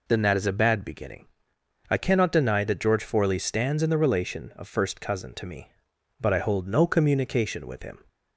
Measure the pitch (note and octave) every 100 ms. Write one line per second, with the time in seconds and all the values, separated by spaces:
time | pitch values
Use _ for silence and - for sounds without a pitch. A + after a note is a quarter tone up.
0 | _ A2+ G#2 G2 G2 G2 A2+ A2 F2+ D2
1 | C2 G#1+ - _ _ _ _ _ _ G#2
2 | - F#3+ F3+ E3 B2 G#2 G2+ F#2+ A2 A2
3 | - A2 G2 F#2 - G#2+ B2+ D3+ D#3+ D#3
4 | D3+ F#2+ F2+ - - - - - F#2+ -
5 | - G2 B1+ - F#2 D2 - _ _ _
6 | _ _ G#2+ F#2 A2 G2+ F#2 A2+ F3 E3+
7 | D3+ C#3 B2+ B2 G#2+ E2 B1+ B1+ - G1+
8 | _ _ _